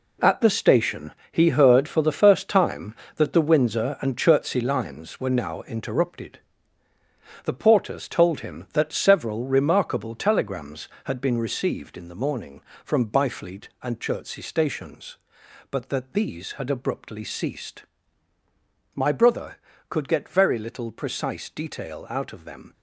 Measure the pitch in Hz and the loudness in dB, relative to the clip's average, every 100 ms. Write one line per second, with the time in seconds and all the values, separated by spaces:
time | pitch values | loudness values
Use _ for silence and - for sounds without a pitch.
0 | _ _ - - 220 - - 127 - 85 | _ _ 0 4 2 4 4 4 2 -8
1 | 76 - _ - 170 127 135 123 151 - | -12 -16 _ 2 2 6 6 6 4 -2
2 | 147 - 208 190 - 196 156 71 95 - | -2 4 6 6 2 2 2 -2 -10 -14
3 | - - 151 170 151 156 120 110 120 143 | -20 -2 2 2 4 4 4 0 -4 -4
4 | 139 127 - 151 - 131 120 139 87 69 | -4 2 4 4 2 -4 0 -2 -4 -10
5 | 82 - 131 127 90 85 - 113 117 120 | -16 -6 -2 0 -2 -8 -8 -8 -4 -2
6 | 170 - 90 - _ _ _ _ _ _ | -4 -6 -16 -16 _ _ _ _ _ _
7 | _ _ - - - 123 220 220 - 87 | _ _ -20 -8 -8 2 4 4 2 -12
8 | - - 170 143 107 78 101 147 151 - | -4 2 2 2 -8 -12 -4 -2 -2 2
9 | - 190 120 107 131 135 143 196 175 120 | 4 4 2 -6 0 0 2 0 0 -4
10 | 113 113 202 214 104 90 73 76 - - | -6 -4 0 0 -2 -8 -10 -14 -18 -12
11 | - 131 135 120 113 - 185 98 71 - | -8 -4 -2 -2 -4 -2 -4 -4 -10 -14
12 | 87 90 139 135 73 71 _ - - 143 | -14 -6 -4 -4 -8 -18 _ -20 -2 0
13 | 110 135 139 - 95 95 - _ 127 117 | 2 2 0 -4 -12 -14 -16 _ -8 -6
14 | - 107 - - - - 156 - 90 - | -4 -6 -6 -14 -6 -2 -2 -4 -12 -16
15 | - - _ _ - - _ 135 - 135 | -18 -20 _ _ -20 -20 _ -6 -4 -6
16 | 127 208 185 85 95 - 131 135 117 - | -2 -4 -2 -6 -12 -8 -6 -4 -4 -6
17 | - 107 107 - 151 - - - - _ | -10 -12 -10 -6 -6 -8 -16 -18 -20 _
18 | _ _ _ _ _ _ _ _ _ - | _ _ _ _ _ _ _ _ _ -2
19 | 139 135 240 110 76 - _ _ _ 160 | -2 4 4 2 -12 -16 _ _ _ -4
20 | 135 156 - 185 190 117 110 - 117 - | 0 -2 0 2 2 2 -4 -8 -10 -6
21 | 123 - 139 92 - - 160 - 85 78 | -8 -4 -6 -6 -10 -10 -8 -8 -10 -10
22 | 92 123 131 95 82 69 - _ | -6 -6 -6 -12 -14 -16 -18 _